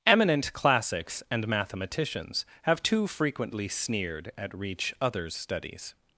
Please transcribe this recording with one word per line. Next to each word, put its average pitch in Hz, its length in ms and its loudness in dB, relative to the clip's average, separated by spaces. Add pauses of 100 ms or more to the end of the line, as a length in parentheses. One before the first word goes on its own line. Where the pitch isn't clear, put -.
Eminent 180 460 6
classics 110 760 2
and 113 180 0
mathematicians 101 960 -2 (200)
have 165 180 4
too 220 240 2
frequently 120 640 -2
sneered 87 680 -4
at 98 220 -8
reach 95 420 -4
other's 95 360 -2
studies. - 640 -8 (220)